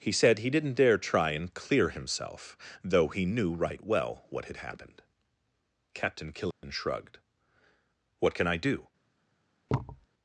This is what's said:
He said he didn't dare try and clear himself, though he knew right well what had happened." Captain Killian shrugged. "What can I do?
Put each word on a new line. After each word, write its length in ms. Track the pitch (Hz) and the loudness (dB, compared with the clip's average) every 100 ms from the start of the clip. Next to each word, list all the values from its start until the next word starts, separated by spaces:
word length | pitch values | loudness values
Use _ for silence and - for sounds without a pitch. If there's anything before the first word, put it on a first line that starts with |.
He 100 | - | -2
said 280 | 95 127 107 | 4 6 6
he 100 | 123 | 2
didn't 240 | 156 151 | 0 0
dare 240 | 127 131 98 | 4 6 6
try 320 | - 95 80 | 4 2 2
and 240 | 76 90 | -2 -6
clear 360 | - - 143 82 | -10 0 2 2
himself, 680 | 73 67 - - - - - - - | -2 -8 -6 -8 -12 -18 -20 -20 -12
though 260 | 92 90 80 | 2 4 4
he 140 | 104 | 0
knew 300 | 90 120 90 | 0 0 0
right 300 | 85 80 - | 0 -4 -4
well 420 | 92 104 60 57 - | -2 0 0 -6 -8
what 160 | 65 | -10
had 120 | - 69 | -8 -12
happened." 460 | 60 - 58 - _ _ _ _ _ _ _ _ _ | -12 -14 -18 -20 _ _ _ _ _ _ _ _ _
Captain 400 | - 98 - 80 | -6 -6 -6 -12
Killian 380 | - 92 - 69 | -6 -8 -6 -10
shrugged. 480 | - - 58 - - _ _ _ _ _ _ _ _ _ _ | -6 -4 -6 -8 -20 _ _ _ _ _ _ _ _ _ _
"What 160 | 87 | -2
can 140 | - 90 | 2 0
I 100 | 87 | 2
do? 300 | 135 117 - _ _ _ _ _ _ _ _ - - - _ _ | -2 -2 -8 _ _ _ _ _ _ _ _ -4 -2 -16 _ _